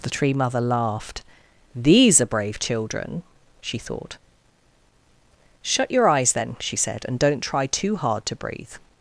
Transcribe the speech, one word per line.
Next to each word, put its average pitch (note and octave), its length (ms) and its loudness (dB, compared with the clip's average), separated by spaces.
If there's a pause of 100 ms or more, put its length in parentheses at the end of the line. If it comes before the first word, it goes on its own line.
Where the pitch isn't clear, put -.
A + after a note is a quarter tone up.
The B2+ 60 -6
Tree C#3 260 0
Mother B2+ 280 0
laughed. A#2 600 -2 (540)
"These E3+ 460 6
are A#2+ 40 2
brave G#2+ 320 -4
children," - 680 -6 (360)
she - 180 -8
thought. - 380 -10 (1400)
"Shut - 300 -2
your B3 180 4
eyes C3+ 260 4
then," A#2 260 -4
she - 160 -6
said, G#2+ 320 -4
"and B2 100 -4
don't C#3+ 220 4
try C3+ 260 -2
too G3+ 300 -2
hard A#2 320 -2
to A#2 80 -6
breathe." - 380 -10 (280)